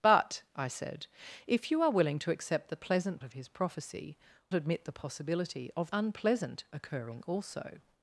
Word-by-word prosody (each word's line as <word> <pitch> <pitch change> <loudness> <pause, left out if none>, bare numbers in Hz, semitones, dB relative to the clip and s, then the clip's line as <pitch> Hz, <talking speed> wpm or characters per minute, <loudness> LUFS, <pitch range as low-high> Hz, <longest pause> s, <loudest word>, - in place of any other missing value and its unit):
"But," 215 -1 +8
I - - -1
said, - - -6 0.4
"if 240 +3 +2
you 320 +1 +5
are 315 - +7
willing 150 - +5
to 165 - +1
accept 160 -1 -1
the 160 -1 -7
pleasant 185 -2 +1
of 130 -2 -12
his 130 -1 -10
prophecy, 155 -3 -5 0.4
admit 170 -1 +1
the 155 - -7
possibility 150 -1 -3
of 170 -1 -1
unpleasant 215 +3 +2
occurring 125 -6 -7
also?" 190 +3 -5
170 Hz, 155 wpm, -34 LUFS, 150-200 Hz, 0.4 s, But